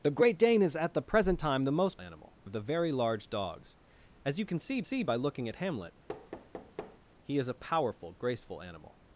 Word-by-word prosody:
"The 145 - +5
Great 235 +9 +5
Dane 230 -2 +7
is 170 -4 +1
at 165 +1 -1
the - - +2
present 190 -5 +3
time 135 -4 +1
the 135 - +1
most 185 - +1
animal 85 -3 -17
of 100 - -16
the 110 - -4
very 160 +10 0
large 115 -6 -1
dogs. - - -6 0.5
As 140 +6 -1
you 220 - 0
can 175 -4 -3
see 260 - -3
see 260 +1 -2
by 165 - +1
looking 130 0 -2
at 110 - -7
Hamlet, 155 - -5 1.3
he 140 - -4
is 130 -3 0
a - - -2
powerful, 140 - -2
graceful 120 -2 -5
animal. 85 -3 -17
145 Hz, 205 wpm, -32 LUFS, 115-185 Hz, 1.3 s, Dane